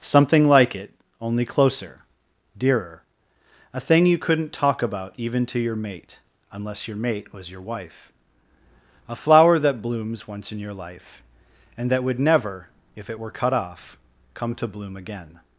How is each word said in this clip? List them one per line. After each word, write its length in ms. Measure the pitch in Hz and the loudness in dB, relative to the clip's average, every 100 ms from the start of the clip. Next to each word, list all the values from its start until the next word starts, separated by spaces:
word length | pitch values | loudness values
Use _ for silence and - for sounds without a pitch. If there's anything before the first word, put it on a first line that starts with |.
'Something 460 | - 143 143 156 147 | 4 4 6 4 6
like 240 | 139 123 | 6 6
it, 160 | 95 - _ _ _ | 0 -14 _ _ _
only 240 | 117 117 | -2 -2
closer, 580 | 120 - 139 131 87 - _ _ _ _ _ 98 | 0 2 2 2 -12 -18 _ _ _ _ _ -4
dearer 400 | 131 123 87 82 _ _ _ _ _ _ _ | 0 0 -4 -16 _ _ _ _ _ _ _
a 60 | 131 | -12
thing 260 | - 165 | 2 4
you 120 | 180 170 | 6 2
couldn't 340 | - 160 156 | 0 -2 -2
talk 300 | - 143 131 | 0 0 0
about 320 | 117 101 95 | -4 -4 -8
even 300 | - 117 123 | -8 -4 -2
to 120 | 120 120 | -2 -2
your 200 | 117 110 | -2 -4
mate 420 | 107 90 _ - _ _ _ | -6 -10 _ -20 _ _ _
unless 380 | 101 104 101 - | -10 -10 -10 -10
your 80 | 104 | -4
mate 360 | 120 104 - | -4 -4 -8
was 160 | 101 87 | -16 -16
your 120 | 92 | -14
wife 500 | 95 113 87 - - _ _ _ _ _ _ _ _ _ - | -10 -10 -10 -18 -20 _ _ _ _ _ _ _ _ _ -14
a 60 | |
flower 420 | 117 151 156 170 165 | -8 6 8 8 6
that 240 | 143 127 | 2 0
blooms 460 | 117 117 110 113 - | -4 -4 -4 -8 -10
once 240 | 101 101 | -12 -10
in 80 | 107 | -10
your 140 | 104 | -10
life, 500 | 98 87 90 - - _ _ _ _ _ - | -10 -12 -14 -20 -20 _ _ _ _ _ -6
and 120 | 123 | 0
that 140 | 127 | 0
would 160 | 127 120 | 0 0
never 480 | 143 160 107 92 - _ _ | 4 2 2 -10 -16 _ _
if 140 | - 104 | -16 -12
it 100 | 110 | -10
were 120 | 110 | -10
cut 240 | - 127 | -2 0
off 440 | 127 90 87 - - _ _ _ | 0 -2 -12 -20 -20 _ _ _
come 200 | - 120 | -8 -6
to 120 | 117 113 | -4 -8
bloom 300 | 101 101 95 | -8 -10 -12
again. 440 | 92 101 80 85 _ | -10 -12 -12 -20 _